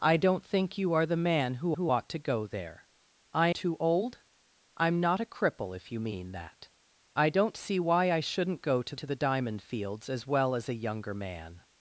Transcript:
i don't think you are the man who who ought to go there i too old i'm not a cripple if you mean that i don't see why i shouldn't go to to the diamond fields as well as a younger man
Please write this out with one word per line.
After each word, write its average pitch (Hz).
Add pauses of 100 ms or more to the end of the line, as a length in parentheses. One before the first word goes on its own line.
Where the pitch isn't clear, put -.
i 160
don't 185
think 190
you 185
are 160
the 165
man 160
who 156
who 160
ought 123
to 165
go 117
there 87 (460)
i 165
too 175
old 175 (580)
i'm 170
not 175
a 233
cripple 104
if -
you 113
mean 95
that 85 (460)
i 151
don't 196
see 196
why 175
i 160
shouldn't 180
go 127
to -
to 135
the 139
diamond 127
fields 107
as 131
well 135
as 120
a 123
younger 107
man 87 (180)